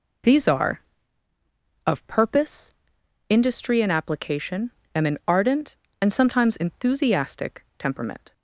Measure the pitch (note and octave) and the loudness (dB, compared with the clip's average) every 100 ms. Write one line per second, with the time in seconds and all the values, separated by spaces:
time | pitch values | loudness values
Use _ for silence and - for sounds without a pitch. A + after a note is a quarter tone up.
0 | _ _ - C#4+ G#3+ C3+ - - _ _ | _ _ 4 4 4 0 -2 -4 _ _
1 | _ _ _ _ _ _ _ _ - D3+ | _ _ _ _ _ _ _ _ -2 -2
2 | - - A3 C#4+ D4+ - - _ _ _ | -2 0 2 0 -2 -8 -20 _ _ _
3 | _ _ _ A3 B3 - - A#3 G#3 D#3+ | _ _ _ 2 2 -2 -2 0 2 -2
4 | - - - D3 - F#3 A#3+ _ _ D#3+ | -2 -8 -4 -6 -4 -8 -8 _ _ -2
5 | D3+ D3 - F3+ G#3 C#4+ D4 - _ _ | 0 -2 0 2 2 -2 -6 -20 _ _
6 | G#3 - B3+ B3+ A#3 - F3 _ B3 C#4 | -2 2 2 2 0 0 -6 _ -2 0
7 | C4 E3+ C3+ - - - _ _ C#3 C3+ | 2 0 -2 -6 -10 -10 _ _ -6 -4
8 | A#2 - - _ | -8 -8 -20 _